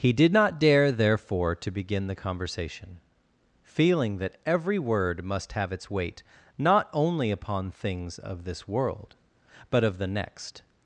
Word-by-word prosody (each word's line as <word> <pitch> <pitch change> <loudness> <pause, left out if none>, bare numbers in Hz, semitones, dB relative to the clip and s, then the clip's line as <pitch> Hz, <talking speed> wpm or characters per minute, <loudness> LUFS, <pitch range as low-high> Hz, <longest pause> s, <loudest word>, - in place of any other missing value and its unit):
He 125 -1 +5
did 160 - +6
not 210 -7 +5
dare, 145 -2 +7
therefore, 105 -7 +1
to 95 - -7
begin 100 0 -4
the 95 - -5
conversation, 90 -1 -7 0.6
feeling 155 - +2
that 95 0 -6
every 180 +5 +1
word 95 - -1
must 95 -1 -5
have 100 -3 -3
its 95 +1 -9
weight 90 -4 -5 0.3
not 185 +9 +4
only 150 -5 +1
upon 100 -2 -4
things 90 -2 -7
of 90 -3 -11
this 90 -3 -9
world, - - -3 0.5
but 120 -2 +3
of 100 -5 0
the 100 - -2
next. 100 0 -7
100 Hz, 155 wpm, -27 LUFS, 95-140 Hz, 0.6 s, dare